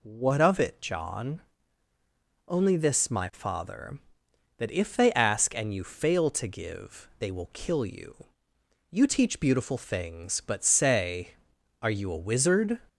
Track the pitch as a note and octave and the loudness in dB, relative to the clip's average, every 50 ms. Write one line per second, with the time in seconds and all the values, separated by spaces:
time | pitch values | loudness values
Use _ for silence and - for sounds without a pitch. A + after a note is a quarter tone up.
0 | _ G#2+ G#2+ A2+ B2 C3 C#3 C#3+ D#3 F#3 G3 - C3 - - _ - - F#2 E2 | _ -16 -8 0 0 2 4 6 6 6 6 4 0 0 -2 _ -8 -6 -6 -6
1 | E2 E2+ F2+ G2 A#2 C3+ D3+ E3 - _ _ _ _ _ _ _ _ _ _ _ | -6 -6 -8 -6 -6 -6 -8 -10 -12 _ _ _ _ _ _ _ _ _ _ _
2 | _ _ _ _ _ _ _ _ _ - F3 F3+ F#3+ G3 F#3 E3 D#3 D3+ C3 - | _ _ _ _ _ _ _ _ _ -2 0 2 4 4 4 4 4 2 2 2
3 | - - B2 G2 F2+ F2+ - - - G#2 F2+ E2+ E2+ - - - - - C#3+ C#3+ | 0 0 -2 -2 -2 -4 -8 -6 -6 -4 -4 -4 -6 -8 -12 -14 -12 -14 -14 -16
4 | _ _ _ _ _ _ _ _ _ _ _ _ A#2 G#2 - F3+ G#3+ - - - | _ _ _ _ _ _ _ _ _ _ _ _ -6 -2 0 -2 -2 -2 2 4
5 | A#3+ B3 - B2+ A#2 G#2+ G#2+ - - - - A2 A2 G#2+ G2+ F#2+ F#2 - - - | 4 4 6 4 4 4 4 2 0 -2 -2 -4 -4 -4 -6 -6 -8 -10 -8 -2
6 | - D3+ F3 F3+ E3 C#3+ - - - G2+ G2+ - F2 E2+ E2 F2 F#2+ - - - | 0 2 2 2 2 0 -2 -4 -6 -6 -8 -10 -10 -10 -10 -12 -14 -16 -18 -20
7 | - - _ _ A2 G2 F#2 F2+ E2+ - - - - - E3+ D3 A#2 F#2 - - | -20 -20 _ _ -6 -6 -6 -8 -10 -10 -12 -8 -4 -2 -2 0 -2 -4 -6 -12
8 | - - - _ - _ _ _ _ _ _ _ _ _ _ _ _ _ - G3 | -16 -16 -18 _ -20 _ _ _ _ _ _ _ _ _ _ _ _ _ 2 2
9 | C#4 C4+ - - B3+ A3+ - - - C3+ C3 B2+ - - - - - - G#2+ F2+ | 4 4 6 2 2 2 2 0 2 2 2 2 0 -4 -8 -8 -4 -6 -6 -4
10 | F2+ E2 E2 E2 E2+ F2 - - _ - G#2 F#2+ - - - - D3+ C3+ B2 G#2 | -4 -8 -10 -14 -8 -6 -6 -6 _ -6 -8 -2 2 2 4 4 4 4 4 2
11 | F2+ F2 F2 F2+ F2 - - _ _ _ _ _ _ _ _ _ - A2+ G#2+ G2 | 0 -2 -4 -6 -8 -12 -18 _ _ _ _ _ _ _ _ _ -4 -2 -2 -2
12 | G2 F#2+ E2 D#2 F2 G2+ A2+ B2+ C3+ E3+ F3+ G3+ A3 G3+ A#3 A#3 - _ _ | -4 -4 -6 -6 -2 -2 0 2 4 4 4 4 2 0 -2 -6 -6 _ _